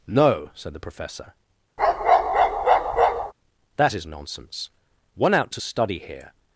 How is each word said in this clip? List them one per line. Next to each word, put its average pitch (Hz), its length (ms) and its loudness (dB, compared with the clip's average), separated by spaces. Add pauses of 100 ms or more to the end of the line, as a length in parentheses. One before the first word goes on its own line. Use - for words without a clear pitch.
"No," 107 460 4
said 78 200 -12
the - 60 -14
professor, - 540 -12 (2500)
"that 143 160 2
is 87 120 -8
nonsense; 73 640 -14 (460)
one 160 180 2
out 147 180 2
to - 100 -10
study 98 400 -4
here." 67 340 -16 (220)